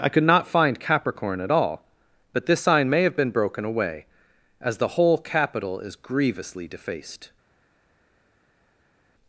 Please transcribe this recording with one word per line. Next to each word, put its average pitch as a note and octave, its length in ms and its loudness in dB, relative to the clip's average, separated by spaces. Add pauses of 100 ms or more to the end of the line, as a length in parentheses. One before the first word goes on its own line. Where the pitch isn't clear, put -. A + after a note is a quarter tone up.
I C#3 80 0
could D#3 140 4
not E3 240 4
find D#3 320 2
Capricorn G#2+ 600 -2
at F#2 120 -4
all; A#2 340 0 (480)
but B2 140 -2
this E3+ 120 2
sign D3+ 320 2
may D#3 140 2
have F3 140 0
been C3 140 0
broken G#2 340 -2
away, G2 420 -4 (540)
as A2+ 160 -4
the A#2+ 120 0
whole E3+ 300 4
capital G#2 640 -4
is G2+ 160 -10
grievously F#2+ 720 -4
defaced. - 640 -12 (2000)